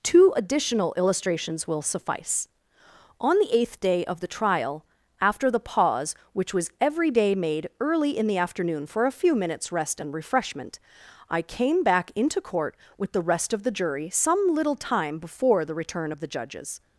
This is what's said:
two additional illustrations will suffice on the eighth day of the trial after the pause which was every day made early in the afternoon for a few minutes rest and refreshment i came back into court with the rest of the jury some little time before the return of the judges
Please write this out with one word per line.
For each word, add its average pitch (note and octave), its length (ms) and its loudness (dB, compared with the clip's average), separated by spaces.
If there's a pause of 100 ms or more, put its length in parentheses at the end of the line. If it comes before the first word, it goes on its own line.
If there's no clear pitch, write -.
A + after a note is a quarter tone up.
two F4+ 320 8
additional A3 600 0
illustrations F3 680 0
will D#3 160 -4
suffice - 640 -4 (720)
on D#4 200 2
the G4+ 160 2
eighth A#3 240 0
day F3+ 260 2
of E3+ 140 -6
the F3+ 80 -6
trial D#3 560 -2 (360)
after G#3 320 2
the A3+ 80 0
pause D#3 560 2 (180)
which F#3 200 -2
was F3 260 -2
every D#4 320 2
day G#3 240 4
made D#3 340 -2 (100)
early D4+ 380 0
in A3 80 0
the G3+ 140 0
afternoon E3+ 480 -2
for A3+ 180 -2
a C4+ 60 0
few E4 240 2
minutes F3 360 -4
rest E3 280 -4
and D3+ 140 -8
refreshment - 640 -4 (500)
i E3 140 -2
came D4+ 400 0
back F3+ 320 2
into C#4+ 260 0
court D#3+ 340 -4 (220)
with G3 140 -6
the F#3+ 100 0
rest E3+ 320 0
of G#3 100 -6
the A#3+ 80 0
jury D#3+ 380 -4
some F#4 400 2
little D4+ 260 0
time D#3+ 440 -4
before F3+ 460 2
the D#3 100 -8
return D#3+ 360 -6
of D3+ 100 -8
the D3+ 80 -8
judges - 520 -10 (200)